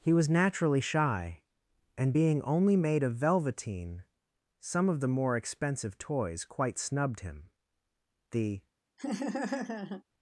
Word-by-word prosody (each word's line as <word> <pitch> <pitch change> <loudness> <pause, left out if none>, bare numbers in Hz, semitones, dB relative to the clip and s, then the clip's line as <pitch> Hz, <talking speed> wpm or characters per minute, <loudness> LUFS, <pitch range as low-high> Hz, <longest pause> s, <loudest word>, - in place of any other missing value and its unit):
He 165 - +4
was 165 -2 +5
naturally 165 -4 +4
shy, 100 - 0 0.5
and 130 +2 +1
being 155 -2 +4
only 185 +9 +4
made 155 -4 +3
of 120 -3 0
velveteen, 120 - -1 0.6
some 175 +2 +1
of 160 -6 0
the 130 - +1
more 130 -1 +1
expensive 120 -2 -4
toys 110 - -4
quite - - -3
snubbed 140 -5 -1
him. 85 -1 -14 0.8
The 105 -4 -3
135 Hz, 115 wpm, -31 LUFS, 105-155 Hz, 0.8 s, was